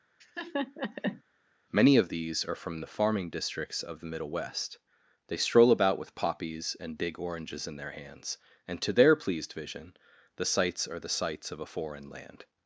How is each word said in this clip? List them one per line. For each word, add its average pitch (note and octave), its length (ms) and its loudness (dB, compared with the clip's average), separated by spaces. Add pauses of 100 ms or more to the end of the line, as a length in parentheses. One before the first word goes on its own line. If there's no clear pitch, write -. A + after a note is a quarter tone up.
(1700)
Many C3 260 6
of F#2 120 4
these E2 360 -4
are E2+ 100 -4
from E2 260 -8
the D#2 60 -8
farming G#2+ 420 0
districts - 540 -6
of D#2+ 180 -10
the E2 60 -10
Middle D#2+ 240 -6
West. - 480 -6 (480)
They F2 100 -4
stroll A#2+ 340 8
about F#2+ 280 4
with - 160 -10
poppies D#2+ 680 -4
and D#2+ 160 -8
dig E2+ 220 -4
oranges E2 480 -6
in D2+ 100 -8
their C#2+ 140 -10
hands, C#2+ 480 -12 (280)
and F2 140 -6
to - 100 -2
their C3+ 240 8
pleased F2 380 -2
vision D#2 420 -10 (420)
the F2+ 80 -2
sights - 420 0
are E2+ 120 -8
the D#2+ 100 -10
sights - 420 -4
of D#2 100 -10
a D#2 60 -6
foreign D2 440 -8
land. - 360 -16 (200)